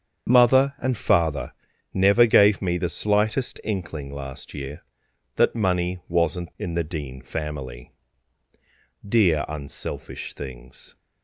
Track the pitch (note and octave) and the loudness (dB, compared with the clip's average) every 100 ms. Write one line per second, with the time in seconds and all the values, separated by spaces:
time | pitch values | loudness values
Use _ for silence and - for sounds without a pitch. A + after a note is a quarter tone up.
0 | _ _ - B2 A#2+ C3 C#3 - C3 A#2+ | _ _ 2 4 6 4 2 -2 -4 -4
1 | - F#2+ E2 D2 B1 _ _ _ _ F#2+ | 2 4 4 -2 -8 _ _ _ _ 2
2 | G2 G2+ A#2+ A2 G#2 G2+ F#2 F2 E2+ - | 4 6 6 6 6 4 -2 0 -2 -2
3 | G#2+ G#2 G#2+ - - - - G2 F2+ D2+ | 2 2 2 -2 -4 -6 -4 -4 -4 -8
4 | C#2 C#2+ C2+ C2 - D2 C2+ D2+ _ _ | -6 -6 -8 -8 -10 -8 -8 -8 _ _
5 | _ _ _ - A#2 A#2+ G2 F2+ F2 F#2 | _ _ _ 0 0 2 0 0 -2 -4
6 | _ E2+ E2 F2+ E2+ _ F#2 E2+ D2+ D#2+ | _ 0 0 -2 -8 _ -2 -2 -2 -4
7 | C#2 C2 - D#2+ D2+ D2 C2 B1 A#1+ _ | -6 -10 -8 -6 -4 -6 -8 -10 -16 _
8 | _ _ _ _ _ _ _ _ _ _ | _ _ _ _ _ _ _ _ _ _
9 | G2+ A2+ F#2+ D2+ - D2+ C#2+ - E2 C#2+ | 0 2 4 2 -2 -6 -4 -4 -4 -6
10 | - C2 - - C#2 B1 B1+ - - _ | -8 -12 -12 -8 -10 -10 -16 -16 -16 _
11 | _ _ | _ _